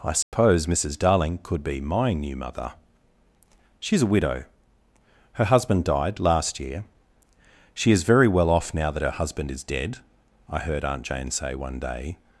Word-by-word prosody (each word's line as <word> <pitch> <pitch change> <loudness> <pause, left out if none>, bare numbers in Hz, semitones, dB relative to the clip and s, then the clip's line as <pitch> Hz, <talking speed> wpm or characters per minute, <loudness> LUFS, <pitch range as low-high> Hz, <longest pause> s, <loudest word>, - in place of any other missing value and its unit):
I - - -3
suppose 90 -8 +3
Missus 75 -4 0
Darling 90 -2 +2
could 85 -5 -5
be 70 -1 -4
my 110 - 0
new 75 -4 -5
mother. 65 -2 -9 1.1
She's - - +1
a - - +4
widow. 65 0 +1 0.9
Her - - +1
husband 120 -8 +4
died 85 +10 -1
last 85 -3 +1
year. 70 +10 -9 0.9
She 115 - +4
is 100 -4 +5
very 120 +8 +7
well 90 -5 +3
off 85 0 +1
now 80 -2 -1
that 75 +1 -5
her - - 0
husband 70 -3 -5
is 65 0 -9
dead, - - -5 0.5
I - - -4
heard - - -4
Aunt 70 -2 -4
Jane 65 +1 -6
say 65 +1 -3
one 65 -1 -9
day. 70 +9 -8
80 Hz, 170 wpm, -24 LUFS, 70-90 Hz, 1.1 s, very